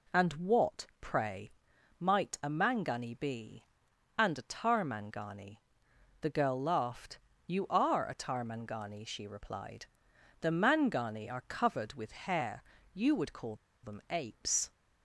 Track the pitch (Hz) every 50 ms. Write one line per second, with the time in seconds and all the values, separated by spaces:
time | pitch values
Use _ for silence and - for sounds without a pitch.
0 | _ _ - 180 180 175 147 151 180 185 226 240 147 - - - - - _ _
1 | - - - 139 110 107 95 95 104 110 - _ _ _ _ _ _ _ _ _
2 | 170 185 196 202 175 - - - - 147 151 156 190 240 262 226 170 143 120 120
3 | 120 117 117 - 156 143 131 117 110 110 104 110 _ _ _ _ _ _ _ _
4 | _ _ _ - 220 190 151 131 - _ - - - 226 240 220 185 143 117 107
5 | 104 107 - 110 104 104 101 101 98 101 107 - _ _ _ _ _ _ _ _
6 | - _ _ - - 156 - 160 143 135 131 131 135 160 175 156 123 120 123 -
7 | - - - - _ _ _ _ _ - 170 190 196 - 175 190 247 311 311 170
8 | - - 131 - - - 131 123 120 113 113 113 117 113 117 110 104 101 104 104
9 | 110 - - - 104 101 104 104 - - 101 98 107 107 104 107 - _ _ _
10 | _ _ _ - - - _ _ - 165 165 170 196 247 302 320 294 233 - 131
11 | 120 110 107 110 107 117 123 123 - _ - - 240 226 - 131 107 107 - 127
12 | 107 - - - - - 185 165 127 107 107 - _ - - - - - _ 185
13 | 220 285 311 226 147 - - - - 117 107 - _ _ _ _ - 110 104 101
14 | - _ - 170 139 110 - _ _ - - - - - _ _ _ _ _ _